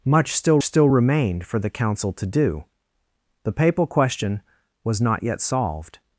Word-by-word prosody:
Much 155 +4 +3
still 155 -3 +4
still 150 0 +4
remained 125 -8 +2
for 115 - -3
the 105 0 -4
Council 105 -2 -3
to 95 - -9
do: 95 - -1 0.8
the - - -3
Papal 165 - +2
question 120 -8 -1 0.4
was 110 -1 -2
not 115 -2 0
yet 115 -1 -3
solved. 85 -12 -3
115 Hz, 155 wpm, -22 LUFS, 100-145 Hz, 0.8 s, still